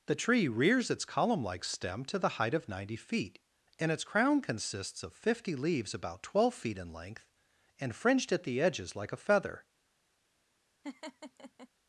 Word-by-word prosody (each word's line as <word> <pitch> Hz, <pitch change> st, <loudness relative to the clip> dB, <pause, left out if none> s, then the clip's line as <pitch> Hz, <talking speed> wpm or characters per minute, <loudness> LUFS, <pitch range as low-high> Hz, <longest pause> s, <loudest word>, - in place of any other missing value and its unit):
The -, -, +2 dB
tree 230 Hz, -6 st, +4 dB
rears 140 Hz, -, +4 dB
its -, -, -1 dB
column -, -, +1 dB
like -, -, -6 dB
stem 130 Hz, +4 st, -4 dB
to 165 Hz, -, -2 dB
the 190 Hz, -, 0 dB
height -, -, +2 dB
of 165 Hz, 0 st, -3 dB
ninety 100 Hz, +4 st, -7 dB
feet, 110 Hz, -, -4 dB, 0.4 s
and 160 Hz, 0 st, +1 dB
its 155 Hz, -, -1 dB
crown 275 Hz, +7 st, +4 dB
consists 105 Hz, -, -5 dB
of -, -, -11 dB
fifty 225 Hz, -6 st, -1 dB
leaves 135 Hz, -, -1 dB
about 90 Hz, 0 st, -9 dB
twelve 235 Hz, +4 st, +3 dB
feet 110 Hz, -, -6 dB
in 85 Hz, -2 st, -11 dB
length 85 Hz, +7 st, -14 dB, 0.5 s
and 130 Hz, -5 st, -5 dB
fringed 255 Hz, +1 st, +3 dB
at 180 Hz, -, +2 dB
the 130 Hz, -1 st, -2 dB
edges 135 Hz, -, +1 dB
like 100 Hz, 0 st, -8 dB
a -, -, -9 dB
feather. 205 Hz, -2 st, +2 dB
155 Hz, 165 wpm, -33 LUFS, -, 0.5 s, tree